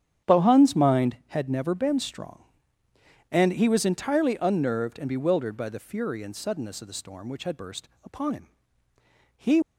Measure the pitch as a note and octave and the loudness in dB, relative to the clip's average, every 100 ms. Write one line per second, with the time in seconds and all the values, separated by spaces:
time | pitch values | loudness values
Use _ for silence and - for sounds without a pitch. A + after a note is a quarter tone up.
0 | _ _ - F3+ G3 C4 C#4 D#3 C#3+ C3 | _ _ 4 6 8 8 6 6 4 4
1 | B2 - _ D#3 C3+ C3 D#3+ F3+ C#4 C#4+ | 0 -4 _ -8 -4 -4 -4 -4 -2 -2
2 | - - - - _ _ _ _ _ _ | -4 -12 -16 -18 _ _ _ _ _ _
3 | _ _ _ E4+ F#3 F3+ A3+ A3 F#3+ F3+ | _ _ _ 2 2 4 2 4 0 -2
4 | - C#4+ D4 A3 F3+ G3 C3+ A#2 A#2 - | 0 0 0 0 -2 0 0 -2 -4 -6
5 | C3+ C3 D#3 F3+ A#2 G#2+ A2 A2+ - G#3 | -8 -4 0 0 -2 -8 -10 -10 -10 -8
6 | A#3 A2+ G2+ G2+ G#3+ F#3 G#2+ - G2+ G2 | -6 -8 -10 -10 -8 -6 -8 -12 -14 -14
7 | - F#2+ A2 C3+ F3+ D3 F#2 F#2+ _ _ | -14 -14 -12 -10 -10 -10 -12 -14 _ _
8 | - - D4 F#3 F#2 _ _ _ _ _ | -20 -8 -8 -8 -14 _ _ _ _ _
9 | _ _ _ _ - D#4+ - | _ _ _ _ 0 0 0